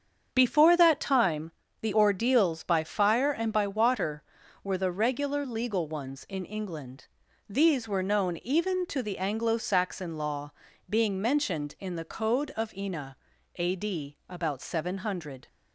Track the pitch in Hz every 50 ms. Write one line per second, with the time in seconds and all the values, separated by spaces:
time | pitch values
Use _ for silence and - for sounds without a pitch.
0 | _ _ _ _ _ _ _ 254 262 247 - 302 302 330 349 339 339 330 311 -
1 | - - 285 254 214 175 156 151 156 165 _ _ _ _ _ _ - 220 190 214
2 | 208 208 196 185 220 247 262 240 202 170 160 - - - 170 160 160 - - -
3 | 202 208 220 240 269 294 277 - 226 220 202 214 202 202 190 214 220 240 262 226
4 | 185 151 147 151 _ _ _ _ - - - _ _ 196 190 175 190 185 175 185
5 | 220 247 247 240 285 277 285 285 285 254 233 226 240 240 208 185 165 147 156 151
6 | 135 131 135 - - - 202 190 185 - 214 214 214 196 165 151 135 123 131 135
7 | - _ _ _ _ _ _ _ _ - 196 254 320 330 302 254 220 220 202 190
8 | 185 190 208 208 190 180 175 - - 233 277 320 330 370 370 370 359 - - 269
9 | 220 208 196 - 185 196 214 220 233 226 226 226 - - 202 180 180 - - -
10 | 190 170 160 156 151 151 147 143 147 143 _ _ - - _ _ _ - 196 226
11 | 226 208 196 190 196 240 294 294 - - 180 151 147 147 - _ - 185 175 165
12 | 165 _ - - 214 220 233 269 294 262 - - 226 214 - 196 196 196 180 156
13 | 139 135 135 _ _ _ _ _ _ _ _ - 175 175 190 180 202 214 196 160
14 | 143 143 - _ _ - 180 170 175 156 143 131 - - - 165 151 180 190 190
15 | 185 220 196 175 156 151 135 127 - _ _ _ _ _